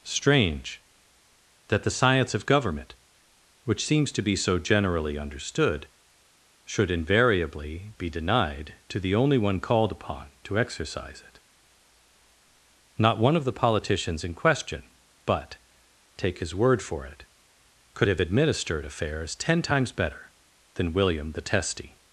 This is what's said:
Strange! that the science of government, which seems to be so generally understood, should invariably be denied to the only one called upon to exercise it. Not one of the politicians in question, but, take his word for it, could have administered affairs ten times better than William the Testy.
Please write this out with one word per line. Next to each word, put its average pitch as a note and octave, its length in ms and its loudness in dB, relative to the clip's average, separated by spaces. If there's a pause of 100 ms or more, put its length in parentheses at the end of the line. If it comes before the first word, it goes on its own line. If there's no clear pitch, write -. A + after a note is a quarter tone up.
Strange! G2 760 2 (840)
that G#2 160 0
the G#2+ 80 0
science C3 420 4
of G#2+ 140 -6
government, A#2 480 0 (680)
which A2 200 -2
seems D3+ 260 2
to A2+ 120 -2
be G2 120 2
so F#2 220 0
generally E2+ 600 0
understood, D2 720 -4 (800)
should G2+ 240 0
invariably F2 1080 0
be F2 120 -6
denied D#2+ 640 -2 (160)
to G#2 100 -6
the F#2 140 0
only C3+ 240 4
one G2+ 220 0
called A2 320 2
upon - 380 -12 (140)
to G2 140 -4
exercise - 680 -6
it. - 120 -20 (1600)
Not A2 220 4
one B2+ 160 4
of D#3 100 0
the B2+ 80 0
politicians G2 720 0
in F2 100 -6
question, - 560 0 (360)
but, - 320 -2 (600)
take F2+ 220 -2
his E2+ 160 -8
word A#2+ 260 4
for C#2 240 -8
it, - 200 -18 (680)
could - 140 2
have F#2+ 160 2
administered F#2 640 0
affairs D#2 500 -6
ten E3 280 0
times C3+ 280 0
better - 400 -4 (440)
than F2 180 0
William E2 400 0
the G2 100 -8
Testy. - 560 -4 (140)